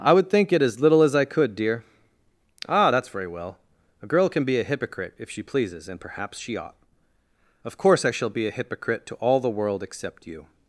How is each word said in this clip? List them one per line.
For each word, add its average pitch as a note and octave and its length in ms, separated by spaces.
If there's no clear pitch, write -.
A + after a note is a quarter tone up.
"I C#3+ 100
would F#3 180
think G#3 200
it D#3+ 120
as A#2 160
little D#3 240
as C#3+ 100
I C#3 120
could, B2+ 300
dear." A2 280
"Ah, F#3 240
that's B2 200
very F#2+ 180
well. F2 320
A G#2 60
girl E3+ 220
can D3 160
be C3 140
a A2 40
hypocrite A2 560
if A2+ 100
she G#2+ 140
pleases, F#2 460
and F2+ 100
perhaps - 400
she A2+ 180
ought. E2 200
Of - 140
course F#3+ 260
I B2 60
shall A2+ 180
be A2 180
a G#2 60
hypocrite - 560
to - 80
all B2+ 240
the B2 100
world G#2 340
except - 440
you. D#2 200